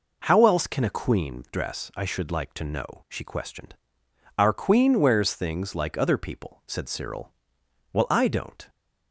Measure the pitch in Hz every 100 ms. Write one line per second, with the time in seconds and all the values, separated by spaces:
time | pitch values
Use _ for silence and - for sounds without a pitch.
0 | _ _ - 294 226 180 - - 110 -
1 | - 107 73 62 - - 58 - - -
2 | 95 - 80 82 71 - 76 76 - -
3 | _ - - - - - - - _ _
4 | _ _ _ - 104 104 - 220 262 247
5 | 143 107 98 - 85 82 95 85 78 -
6 | 147 147 - - - - - - 67 -
7 | 62 53 - _ _ _ _ _ _ 98
8 | 104 190 247 107 - - - _ _ _
9 | _